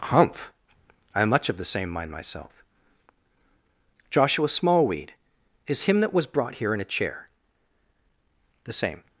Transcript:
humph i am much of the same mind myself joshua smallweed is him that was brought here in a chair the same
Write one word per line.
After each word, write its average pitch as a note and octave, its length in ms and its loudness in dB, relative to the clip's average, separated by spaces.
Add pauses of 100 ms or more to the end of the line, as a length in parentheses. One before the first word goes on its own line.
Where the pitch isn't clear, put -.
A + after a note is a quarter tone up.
humph - 480 2 (640)
i G2+ 60 2
am G#2+ 80 2
much C#3 180 2
of F#2 100 -4
the F2+ 80 -8
same F#2+ 220 -2
mind E2+ 220 -6
myself - 540 -10 (1500)
joshua D3 380 4
smallweed D3 640 2 (560)
is C#3+ 160 -2
him G#3 180 2
that G#3+ 120 -2
was E3+ 120 2
brought B2 300 -4
here G#2+ 180 -2
in G#2 80 -2
a F#2+ 100 -8
chair - 380 -6 (1300)
the A#2 100 -8
same D#2+ 300 -4 (160)